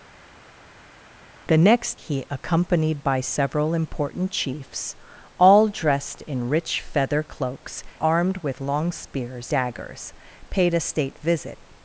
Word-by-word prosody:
The 160 - +5
next 220 +9 +5
he, 135 -4 -5
accompanied 160 0 0
by 135 -2 +1
several 145 +4 0
important 165 +3 -3
chiefs, 135 -5 -4 0.4
all 200 +4 +9
dressed 150 -9 -1
in 125 -5 -4
rich 160 +4 0
feather 145 +1 0
cloaks 130 -3 -7 0.2
armed 170 +4 +2
with 145 -8 -5
long 145 +5 -1
spears 125 -6 -8
daggers, 125 -5 -4 0.4
paid 175 -3 +2
a 170 - +3
state 150 -3 -3
visit. 165 -1 -2
150 Hz, 115 wpm, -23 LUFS, 135-170 Hz, 0.4 s, all